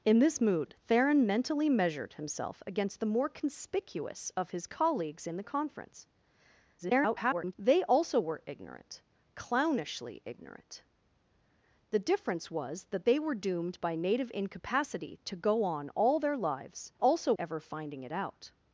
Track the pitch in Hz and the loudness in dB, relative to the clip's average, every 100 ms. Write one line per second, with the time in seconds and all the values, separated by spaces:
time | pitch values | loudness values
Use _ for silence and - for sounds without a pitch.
0 | - 226 302 - 220 170 135 - - 233 | 6 6 6 4 2 2 -2 -8 2 4
1 | 269 294 220 208 254 294 302 240 175 147 | 6 6 6 2 0 0 2 4 2 0
2 | 113 - 151 - 117 - - 190 202 - | -8 -8 -8 -6 -6 -8 -6 -2 -2 -2
3 | 214 226 294 - 294 - - 392 - 165 | -2 0 -2 -2 -6 -6 -4 -4 -4 -8
4 | 135 - - - 175 175 - - 320 269 | -6 -8 -6 -4 -4 -6 -8 0 0 2
5 | 156 151 170 170 208 285 302 - - - | -4 -6 -8 -8 -4 -4 -4 -6 -16 -20
6 | - _ _ _ _ _ _ _ 175 247 | -20 _ _ _ _ _ _ _ 0 2
7 | 285 - 233 269 175 - 202 339 - 262 | 2 0 -2 -2 -4 -2 4 4 6 2
8 | 240 240 160 156 - 143 85 62 - - | 4 0 0 -6 -8 -12 -12 -16 -16 -20
9 | _ _ _ - - 240 320 254 151 - | _ _ _ -18 -2 0 2 0 -2 -8
10 | 120 98 - - 76 50 _ - _ _ | -10 -10 -12 -12 -14 -18 _ -20 _ _
11 | _ _ _ _ _ _ _ _ _ 214 | _ _ _ _ _ _ _ _ _ -2
12 | 202 392 - 170 - 165 127 156 - 190 | 2 0 0 -4 -4 -6 -4 -8 -6 0
13 | 233 285 311 233 190 175 170 180 180 165 | 4 4 2 -2 -2 0 -2 -4 -4 -2
14 | 180 240 240 202 196 - - 262 294 180 | 2 0 0 -4 -6 -6 -2 -2 -2 -6
15 | - - - 180 208 226 196 151 143 - | -10 -12 -12 -2 0 2 2 -2 -4 2
16 | 226 302 294 285 170 135 180 - - _ | 2 4 0 0 0 -2 -8 -14 -18 _
17 | 247 330 - 220 170 160 - 151 151 139 | 2 4 2 0 0 -6 -6 -8 -6 -8
18 | 127 170 175 _ - _ _ | -6 -6 -6 _ -20 _ _